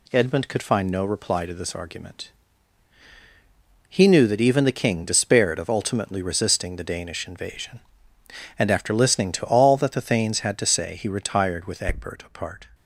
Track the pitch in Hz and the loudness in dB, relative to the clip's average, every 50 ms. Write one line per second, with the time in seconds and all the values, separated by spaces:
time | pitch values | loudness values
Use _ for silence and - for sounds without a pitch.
0 | _ - - 127 120 127 139 139 127 - - 123 - - 110 101 95 92 90 92 | _ 0 0 0 2 2 0 -2 -2 -2 -6 -6 0 0 0 2 2 0 -2 -2
1 | 98 98 104 - - - 95 87 87 87 87 87 90 - - 87 87 82 - 90 | -2 -2 -4 -6 -2 -4 -2 -2 -2 -6 -8 -10 -10 -10 -8 -10 -12 -12 -14 -16
2 | 85 - 95 - - - _ _ _ _ _ _ _ _ _ _ _ _ _ _ | -16 -16 -16 -18 -20 -20 _ _ _ _ _ _ _ _ _ _ _ _ _ _
3 | - - - - - _ _ _ _ _ _ _ _ _ _ _ _ _ - - | -20 -20 -20 -20 -20 _ _ _ _ _ _ _ _ _ _ _ _ _ 4 6
4 | 185 202 185 156 123 104 104 101 117 127 127 143 139 131 123 - - 120 90 82 | 6 8 8 8 6 4 4 2 4 4 4 4 2 2 0 0 -2 -2 -2 -2
5 | 82 - 90 - - _ 131 120 104 87 80 87 85 - 117 107 - - 127 113 | -4 0 0 0 4 _ 6 6 6 4 0 -6 -4 -2 -2 -2 -2 -2 -4 -4
6 | 101 - 92 98 90 90 82 - 110 107 - - - 90 90 87 87 87 87 87 | -4 -4 -6 -6 -6 -4 -2 -2 0 0 0 0 -2 -8 -8 -10 -6 -6 -6 -6
7 | 87 85 85 - - 92 90 - 90 92 - - - - - 117 - _ _ _ | -6 -8 -10 -10 -10 -10 -10 -12 -12 -12 -10 -12 -14 -14 -16 -20 -20 _ _ _
8 | _ _ _ _ _ - - - - - - - 113 101 101 90 - - 107 110 | _ _ _ _ _ -20 -20 -18 -20 -18 -2 -2 0 2 2 0 0 -2 2 2
9 | 127 127 - - 104 92 82 - - - 113 120 131 139 139 135 147 135 - 131 | 4 4 4 0 0 -4 -4 -6 -2 2 4 6 6 6 6 4 0 -2 -2 -6
10 | - - 123 113 110 110 107 - - 107 101 - 107 - - - 85 85 85 90 | -2 0 0 0 0 -2 -4 -4 -4 -4 -6 -4 -2 -2 -2 -2 -2 -8 -10 -8
11 | - 107 95 101 - - - 101 95 95 87 85 85 - 82 - 98 90 85 - | -8 -6 -6 -6 -6 -2 0 0 0 0 -2 -6 -8 -10 -10 -4 -4 -4 -4 -4
12 | - - - - - - _ - 85 80 78 - - - - _ _ | -10 -14 -14 -16 -20 -20 _ -10 -10 -10 -10 -14 -20 -20 -20 _ _